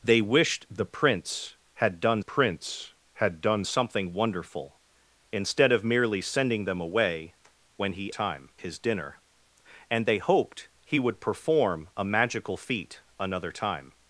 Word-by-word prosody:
They 115 -1 +7
wished 135 +10 +4
the - - -4
prince - - 0 0.2
had 90 - +1
done 115 +1 +2
prince 100 - -1 0.2
had 85 -2 0
done 105 +1 +1
something 100 -6 -1
wonderful, 105 -5 -4 0.5
instead 120 +7 +4
of 120 - +4
merely 115 -4 +2
sending 115 -1 0
them 90 -2 -2
away 80 0 0 0.4
when 100 -2 -3
he 100 +2 -7
time 85 -12 -5
his - - -9
dinner, - - -3 0.7
and 115 -1 +1
they 105 - +4
hoped - - +1 0.2
he 145 - +2
would 120 -3 -1
perform 95 - +1
a 100 - -2
magical 110 +4 +1
feat - - -5 0.2
another 95 -2 -4
time. - - -5
105 Hz, 140 wpm, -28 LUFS, 90-115 Hz, 0.7 s, They